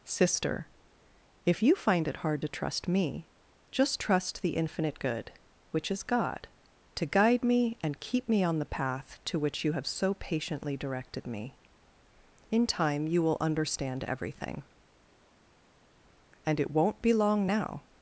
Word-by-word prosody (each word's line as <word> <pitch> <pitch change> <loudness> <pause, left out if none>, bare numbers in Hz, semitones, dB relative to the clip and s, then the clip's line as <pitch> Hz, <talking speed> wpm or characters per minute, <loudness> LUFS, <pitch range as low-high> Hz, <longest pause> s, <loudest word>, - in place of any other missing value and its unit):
Sister, - - +1 0.8
if 175 +4 +3
you 305 +10 +8
find 180 - +2
it - - -3
hard 155 -2 -2
to 150 - -3
trust - - -3
me, 175 -3 0 0.4
just 270 +1 +2
trust 185 -2 +1
the 180 -4 -1
Infinite 160 -2 -2
Good, 115 -4 -3 0.4
which 160 +3 -2
is 195 - -2
,God, 245 -1 -1 0.5
to 170 - -1
guide 220 - +5
me 245 -1 +3
and 150 -2 -2
keep 250 -1 -2
me 210 -4 +4
on 165 -3 +1
the 150 - -1
path 130 0 -5
to 165 - -1
which 150 +1 -2
you 150 - +2
have 165 - -4
so 190 0 +1
patiently 155 -6 -4
directed 130 -3 -7
me.... 120 +2 -8 0.9
In 230 +2 +4
time 155 -8 +1
you 170 +1 +3
will 160 -1 +3
understand 155 -4 -1
everything. - - -6 1.8
And 155 0 +2
it 145 - 0
won't 160 +7 +2
be 230 0 +6
long 210 -2 +3
now. 205 +3 -1
165 Hz, 155 wpm, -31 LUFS, 150-210 Hz, 1.8 s, you